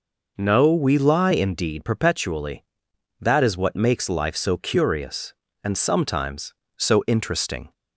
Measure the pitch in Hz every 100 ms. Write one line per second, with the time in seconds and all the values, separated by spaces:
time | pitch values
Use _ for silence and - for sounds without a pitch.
0 | _ _ _ - 101 107 151 165 135 143
1 | 139 160 185 165 95 87 85 76 - 110
2 | 165 170 - 78 73 67 _ _ _ _
3 | _ _ 110 143 123 90 92 - 117 123
4 | - 85 76 - - 90 - - 147 78
5 | 64 - - _ _ _ 104 98 - 180
6 | - 78 69 71 - _ _ _ - 107
7 | - 113 - 85 - 62 65 _ _